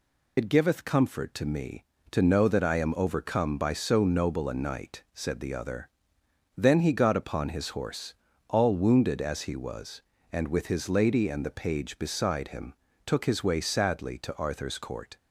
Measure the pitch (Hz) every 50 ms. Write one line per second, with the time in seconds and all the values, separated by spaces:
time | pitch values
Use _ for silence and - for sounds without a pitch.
0 | _ _ _ _ _ _ _ 127 117 101 139 151 156 175 160 - - - - 139
1 | 131 123 - - 69 - _ - 80 73 73 71 64 64 - - _ _ _ _
2 | _ - - 110 95 87 95 101 107 110 101 101 90 82 82 82 80 80 78 82
3 | 95 90 82 78 - - - 95 85 76 73 71 - 76 78 - - - 120 110
4 | 104 92 87 87 87 87 78 85 73 67 64 64 69 71 65 58 50 - - -
5 | _ _ _ - - - 65 60 71 67 67 62 58 65 62 60 - _ _ _
6 | _ _ _ _ _ _ _ _ _ _ _ - 98 131 147 165 170 170 135 104
7 | 127 110 104 95 - - - 82 73 76 80 76 69 - - - 62 55 - -
8 | - - - _ _ _ _ _ _ _ - 110 120 120 101 87 92 110 123 127
9 | 117 90 71 64 67 73 73 - - - 71 65 64 62 57 53 - - - -
10 | _ _ _ _ _ _ - 85 80 71 78 87 - - 92 82 - - 92 101
11 | 107 117 113 123 107 90 71 71 71 73 - - - 90 80 73 69 - - _
12 | 78 76 - - 120 98 82 71 69 - - - - 62 - _ _ _ _ _
13 | _ - 151 139 - - 113 - - 95 85 80 - - - 117 101 95 82 -
14 | - 64 64 65 - - - - 82 73 71 - 69 67 - - - - 65 57
15 | 57 _ - _ _ _